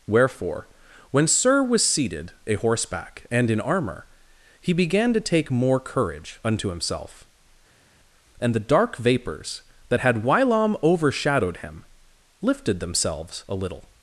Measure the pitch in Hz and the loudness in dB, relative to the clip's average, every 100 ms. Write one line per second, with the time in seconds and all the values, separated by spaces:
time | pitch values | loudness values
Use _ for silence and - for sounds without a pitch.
0 | - 107 127 - 87 76 - - - - | 2 4 4 0 -6 -6 -12 -20 -20 -20
1 | - 135 156 - 254 277 254 226 - - | -2 2 4 4 4 4 4 2 2 0
2 | 117 82 85 - - 104 113 113 - 90 | -2 -4 -12 -12 -4 0 2 0 -2 -8
3 | - - - 123 120 107 123 190 117 - | -10 -20 -2 0 2 0 0 -2 -2 -8
4 | - - - _ _ _ - 175 170 190 | -16 -20 -20 _ _ _ -2 0 2 2
5 | 240 220 - 170 151 123 127 131 - 139 | 2 0 2 0 2 0 2 0 0 -2
6 | 95 76 78 - 113 110 104 87 - 80 | -2 -4 -16 -8 -4 -2 -4 -6 -6 -8
7 | 73 - - _ _ _ _ _ _ _ | -10 -18 -20 _ _ _ _ _ _ _
8 | _ _ _ - 120 113 104 151 233 - | _ _ _ -4 -2 -2 2 2 2 0
9 | 117 131 - 76 - - - - - 120 | 0 0 -2 -12 -12 -14 -18 -20 -4 0
10 | 131 117 117 185 262 220 214 208 151 175 | 2 2 2 2 2 2 0 2 2 4
11 | 147 - 151 139 90 85 78 78 - - | 2 0 0 0 0 -4 -14 -16 -20 -20
12 | - _ _ _ 220 277 - 92 90 85 | -20 _ _ _ -2 -2 -2 -2 -4 -4
13 | 95 76 82 - - 98 92 - - _ | -4 -6 -10 -14 -8 -6 -6 -8 -18 _